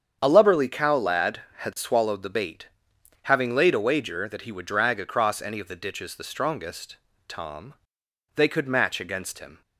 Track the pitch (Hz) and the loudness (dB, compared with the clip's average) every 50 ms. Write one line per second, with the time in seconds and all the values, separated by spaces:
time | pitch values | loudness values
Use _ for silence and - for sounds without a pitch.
0 | _ _ _ _ 123 139 156 202 220 208 185 151 135 123 - - 151 147 147 135 | _ _ _ _ 2 8 8 8 8 8 4 4 0 -2 -2 -2 0 2 2 2
1 | 104 90 87 85 87 104 113 - - _ _ - - 110 95 - - - 123 117 | 2 2 2 2 0 0 -2 -6 -18 _ _ -10 -10 -10 -8 -8 -4 0 2 2
2 | 113 110 104 98 95 98 95 113 101 82 - _ - _ _ _ _ _ _ _ | 2 2 -2 -6 -8 -6 -4 -4 -4 -4 -8 _ -20 _ _ _ _ _ _ _
3 | _ - _ _ _ - 139 127 127 120 120 135 170 180 147 110 101 120 151 151 | _ -20 _ _ _ 2 2 4 4 0 2 4 4 4 4 4 0 2 0 0
4 | 117 92 87 87 98 110 104 98 - 117 104 90 87 - 101 104 113 123 120 101 | -2 -4 -6 -6 -6 -6 -8 -10 -10 -10 -10 -10 -8 -2 0 2 2 2 0 -2
5 | 92 - - 123 113 107 104 - - 104 110 107 95 - 95 87 - 98 - - | -6 -4 0 2 2 2 0 -2 -8 -8 -8 -8 -8 -10 -12 -8 -8 -8 -8 -8
6 | 95 85 - - - - - - 127 156 160 110 80 85 - - - - - _ | -10 -10 -12 -12 -14 -12 -6 -4 -4 -4 -4 -4 -8 -10 -10 -12 -16 -16 -20 _
7 | _ _ _ _ _ - - - 82 78 73 76 95 135 - _ _ _ _ _ | _ _ _ _ _ -16 -12 -10 -10 -10 -12 -14 -16 -18 -20 _ _ _ _ _
8 | _ _ _ _ _ _ _ - 151 147 - 165 143 131 127 127 110 92 - - | _ _ _ _ _ _ _ 2 2 2 2 -4 -4 0 2 2 2 2 0 -6
9 | 95 87 95 95 87 - - - 73 69 76 _ _ _ _ | -8 -8 -8 -8 -8 -10 -12 -14 -16 -20 -20 _ _ _ _